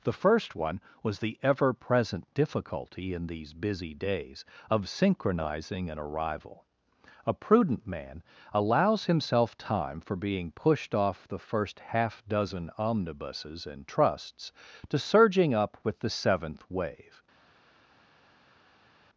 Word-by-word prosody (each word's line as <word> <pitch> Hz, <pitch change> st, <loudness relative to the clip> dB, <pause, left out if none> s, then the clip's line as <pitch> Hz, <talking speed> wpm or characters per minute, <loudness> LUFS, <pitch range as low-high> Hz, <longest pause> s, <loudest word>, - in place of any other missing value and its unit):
The -, -, 0 dB
first 210 Hz, +3 st, +4 dB
one 80 Hz, -1 st, -3 dB, 0.2 s
was 105 Hz, -3 st, -2 dB
the 110 Hz, 0 st, -4 dB
ever 135 Hz, -1 st, +4 dB
present 125 Hz, -5 st, 0 dB
difficulty 95 Hz, -, -3 dB
in 85 Hz, -1 st, -6 dB
these 80 Hz, -3 st, -10 dB
busy 90 Hz, -1 st, -5 dB
days 75 Hz, -4 st, -5 dB, 0.3 s
of 105 Hz, -4 st, +1 dB
synchronizing 90 Hz, -, 0 dB
an 75 Hz, -1 st, -8 dB
arrival. 75 Hz, +1 st, -6 dB, 0.6 s
A -, -, +2 dB
prudent -, -, +4 dB
man 70 Hz, +5 st, -10 dB, 0.3 s
allows 155 Hz, -, +4 dB
himself 125 Hz, -, +3 dB
time 75 Hz, +4 st, -3 dB
for 100 Hz, -, -5 dB
being 95 Hz, -3 st, -3 dB
pushed 155 Hz, -, +1 dB
off 100 Hz, -2 st, 0 dB
the -, -, -7 dB
first -, -, -3 dB
half 115 Hz, -1 st, -2 dB
dozen 100 Hz, -5 st, -2 dB
omnibuses 85 Hz, -6 st, -4 dB
and 70 Hz, -2 st, -13 dB
trusts -, -, 0 dB, 0.4 s
to 150 Hz, -, +1 dB
surging 190 Hz, -, +7 dB
up 105 Hz, -2 st, +1 dB
with -, -, -3 dB
the -, -, -2 dB
seventh -, -, -1 dB
wave. -, -, -7 dB
100 Hz, 125 wpm, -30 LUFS, 80-125 Hz, 0.6 s, surging